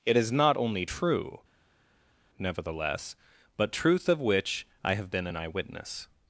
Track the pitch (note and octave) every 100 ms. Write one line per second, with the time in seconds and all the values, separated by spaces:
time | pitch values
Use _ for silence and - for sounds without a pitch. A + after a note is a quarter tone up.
0 | - A#2 A2+ C3+ D3+ - A#2+ G2+ F2+ -
1 | F3 C3 - - _ _ _ _ _ _
2 | _ _ _ _ F#2+ F2 E2 D#2+ D#2 D2
3 | - - _ _ _ - G#2+ - D#3+ F3+
4 | - D#3+ B2 G2 - - - _ - G2
5 | F#2+ F#2 F2+ E2+ E2 F#2 - - - -
6 | - _